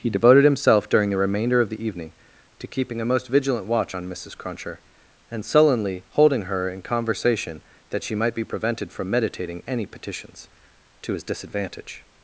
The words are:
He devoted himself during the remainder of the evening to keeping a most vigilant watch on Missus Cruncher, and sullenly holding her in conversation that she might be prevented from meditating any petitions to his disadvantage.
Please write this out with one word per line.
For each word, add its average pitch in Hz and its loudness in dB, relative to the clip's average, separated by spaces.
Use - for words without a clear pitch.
He 120 0
devoted 117 8
himself 127 4
during 104 2
the 98 0
remainder 107 0
of 107 0
the 110 -8
evening 87 -6
to - -8
keeping 123 -4
a 113 -4
most 123 -2
vigilant 127 0
watch 110 0
on 90 -6
Missus - -10
Cruncher, 87 -10
and 110 -8
sullenly 113 2
holding 143 4
her 92 -2
in 92 -8
conversation 113 -2
that - -4
she 110 -6
might 113 -2
be 113 -4
prevented 107 -4
from 95 -6
meditating 92 -4
any 120 -4
petitions - -14
to 113 -4
his 90 -4
disadvantage. - -8